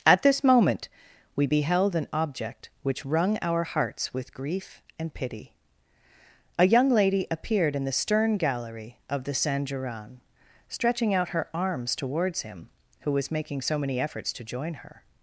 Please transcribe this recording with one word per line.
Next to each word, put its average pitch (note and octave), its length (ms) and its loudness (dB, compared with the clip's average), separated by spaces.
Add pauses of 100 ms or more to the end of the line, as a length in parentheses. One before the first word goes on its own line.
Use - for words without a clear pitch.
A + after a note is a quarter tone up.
At F3 180 6
this C#4 200 4
moment A#3+ 460 4 (460)
we D3 100 4
beheld E3+ 500 2
an D#3 160 0
object C#3 580 -4 (120)
which - 240 -4
wrung E3+ 360 2
our E3+ 220 0
hearts - 500 -2
with C3 200 -6
grief D#3 480 -6 (160)
and D#3+ 160 -6
pity; B2 400 -8 (1040)
a F#3 120 6
young B3 200 6
lady G3 400 4
appeared E3 460 0
in C#3 80 0
the C3+ 80 -2
stern G#3+ 460 0
gallery A#2 600 -4 (120)
of C3+ 160 -2
the C#3 80 -2
Saint C#3 340 0
Geran, B2+ 540 -8 (480)
stretching A#3 440 0
out F3+ 160 0
her - 240 -4
arms E3 440 -4
towards E3 460 -2
him G#2 260 -12 (320)
who D3+ 100 -2
was C#3 180 0
making D3+ 300 -4
so D3+ 180 -2
many C3+ 220 -2
efforts C3 320 -6
to - 140 -12
join C#3+ 300 -6
her. - 280 -18 (200)